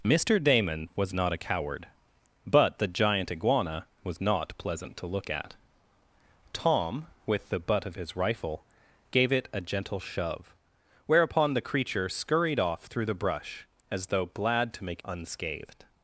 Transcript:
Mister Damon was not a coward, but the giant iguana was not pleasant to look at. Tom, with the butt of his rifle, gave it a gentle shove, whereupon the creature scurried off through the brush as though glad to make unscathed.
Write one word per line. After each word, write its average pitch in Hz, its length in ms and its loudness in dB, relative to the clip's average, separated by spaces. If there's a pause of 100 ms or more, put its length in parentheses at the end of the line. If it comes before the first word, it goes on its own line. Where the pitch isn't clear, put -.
Mister 170 360 4
Damon 101 560 2
was 95 180 0
not 90 180 2
a 85 60 -2
coward, 76 480 -4 (640)
but 113 320 4
the 107 80 2
giant 98 420 2
iguana 90 560 0 (180)
was 87 160 -6
not 98 380 0
pleasant 90 400 -6
to 90 100 -8
look 95 220 -6
at. - 240 -6 (1000)
Tom, 131 520 0 (220)
with 104 220 0
the 92 100 -2
butt 101 260 0
of 92 80 -8
his 87 220 -8
rifle, 92 480 -2 (480)
gave 127 200 4
it 131 220 2
a 98 80 -2
gentle 98 380 -4
shove, - 560 -6 (500)
whereupon 156 480 4
the 123 80 2
creature 107 480 -2
scurried 156 500 0
off 85 280 -2
through 117 180 -2
the 107 80 -2
brush 90 540 -4 (240)
as 92 160 -4
though 95 180 0
glad 117 480 -2
to - 100 -12
make 87 220 -8
unscathed. 85 800 -10 (200)